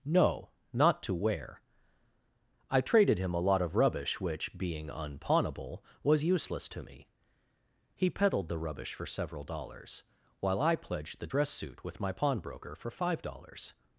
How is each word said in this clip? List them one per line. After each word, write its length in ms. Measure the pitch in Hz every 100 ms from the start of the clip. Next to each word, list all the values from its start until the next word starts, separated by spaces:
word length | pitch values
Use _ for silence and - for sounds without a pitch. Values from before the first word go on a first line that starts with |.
No; 460 | 143 175 113 65 - _ _
not 300 | 117 160 165
to 100 | -
wear. 480 | 87 104 87 60 - _ _ _ _ _ _ _ _ _ _ _
I 120 | 135
traded 360 | - 226 190 98
him 160 | 92
a 60 | 87
lot 220 | 92 95
of 140 | 87
rubbish 460 | 98 135 76 71 -
which, 360 | 90 78 - 85
being 300 | 92 78 78
unpawnable, 960 | 78 76 71 - 160 92 71 65 - - -
was 200 | 135 151
useless 460 | 156 185 - 80 -
to 140 | -
me. 260 | 71 69 - _ _ _ _ _ _ _ _
He 140 | _ 185
peddled 380 | - 196 107 82
the 100 | 82
rubbish 360 | 80 67 60
for 120 | -
several 380 | 78 - 87 76
dollars, 600 | 73 80 60 58 - - _ _ _ _
while 220 | 98 95
I 140 | 151
pledged 440 | 170 - 82 76 -
the 80 | 82
dress 240 | 139 147
suit 340 | - 71 -
with 160 | 90 -
my 120 | 95
pawnbroker 640 | - 143 120 76 64 - -
for 140 | 120
five 320 | - 175 170
dollars. 520 | - - - - - _ _